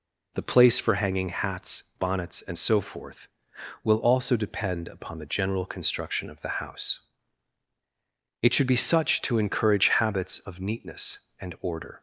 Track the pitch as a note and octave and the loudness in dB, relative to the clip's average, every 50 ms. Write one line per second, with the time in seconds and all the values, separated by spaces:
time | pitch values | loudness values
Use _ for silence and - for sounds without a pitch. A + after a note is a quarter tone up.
0 | _ _ _ _ _ _ _ - - - - B2+ B2 B2 - - - - G2+ F#2 | _ _ _ _ _ _ _ -6 -4 4 6 8 8 8 6 4 2 2 2 2
1 | G#2 G2 F#2+ F#2+ F#2+ F2+ E2+ - - G2 F#2 - - - - - - _ _ _ | 0 0 0 0 -2 -2 -4 -2 -4 -4 -4 -4 -4 -4 -6 -6 -6 _ _ _
2 | F#2 F#2 F#2+ F#2+ F2 F2 - - - - F2+ - - - A2+ G#2 G2 - - C#2+ | -2 0 0 -2 -2 -4 -6 -6 -6 -4 -4 -2 2 2 2 2 0 -2 -12 -12
3 | C#2 C#2 - - - _ _ _ _ _ _ - - - - - _ A2 G#2+ A2 | -12 -12 -16 -18 -20 _ _ _ _ _ _ -14 -14 -14 -14 -4 _ 2 4 4
4 | - A#2+ B2+ C3 - - B2 G#2+ A2 - - - G#2+ F#2+ F2+ F2 E2+ - - - | 6 4 4 4 4 2 2 0 0 -4 -4 -4 -2 -2 -2 -4 -6 -10 -12 -12
5 | - - E2 D#2+ D#2 C#2+ - - G2 F#2+ G2 F#2+ F2+ - - F#2+ D#2+ - - - | -10 -10 -8 -8 -6 -4 -2 -2 0 0 0 -2 -2 -4 -6 -4 -2 -2 -2 -2
6 | E2 D#2 - - - D#2 D2+ _ - - - - D#2+ D#2+ - - - - - - | -6 -4 -6 -6 -6 -8 -12 _ -8 -6 -6 -6 -6 -8 -6 -4 -4 -4 -4 -6
7 | _ _ _ _ _ _ _ _ _ _ _ _ _ _ _ _ _ _ _ _ | _ _ _ _ _ _ _ _ _ _ _ _ _ _ _ _ _ _ _ _
8 | _ _ _ _ _ _ _ _ - A#2+ - - C#3 B2 B2+ A#2+ - - - E3 | _ _ _ _ _ _ _ _ 2 2 4 4 2 2 4 4 4 4 4 2
9 | D3+ - - - - - B2 A2+ G#2 G2+ - - - G#2+ G#2 G2 - - - - | 2 0 -2 -2 0 0 0 0 0 0 -2 0 2 2 4 4 2 2 2 2
10 | - F#2 G2 F#2+ F2+ - - - - - F2 F#2 F#2 G2+ A2+ A#2 - F2 D#2 - | 0 0 0 -2 -2 -4 -6 -8 -8 -12 -8 -6 -4 -4 -4 -6 -8 -12 -6 -4
11 | - - - - _ _ _ _ F#2+ F2+ F2 - - F#2 E2+ D#2+ - - - - | -4 -4 -4 -6 _ _ _ _ -10 -10 -8 -6 -6 -4 -4 -4 -8 -10 -14 -16